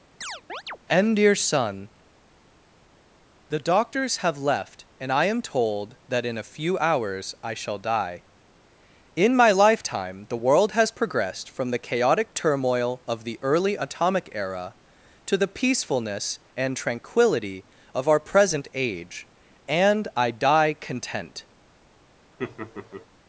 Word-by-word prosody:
And 210 +6 +4
DEAR 205 0 +6
SON: 110 - 0 1.6
The 155 - -1
doctors 230 - +1
have 170 -6 -1
left 140 0 -3
and 130 0 -5
I - - +4
am 230 +4 -1
told 105 - -3
that 120 -2 -1
in 115 -2 -4
a - - -6
few 170 - -4
hours 100 -12 -1
I - - -6
shall 105 - -6
die. 100 -4 -3 0.9
In 220 +10 +4
my 235 -3 +8
lifetime 190 - +2
the 120 - -3
world 130 - +3
has 225 0 +3
progressed 230 0 -3
from 125 -2 -5
the 120 - -2
chaotic 170 - +1
turmoil 125 -4 0
of 115 -1 -5
the 115 -1 -7
early 175 +9 +2
Atomic 175 +3 -1
era 95 -3 -7 0.5
to 195 - +2
the 195 0 0
peacefulness 130 - -1 0.2
and 130 0 -2
tranquility 120 - 0 0.3
of 130 - -4
our 155 -1 +5
present 160 -4 +3
age, 105 -10 -5 0.4
and 200 +7 +3
I 120 0 +2
die 155 +7 +4
content. 125 -5 -9
140 Hz, 125 wpm, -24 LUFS, -, 1.6 s, my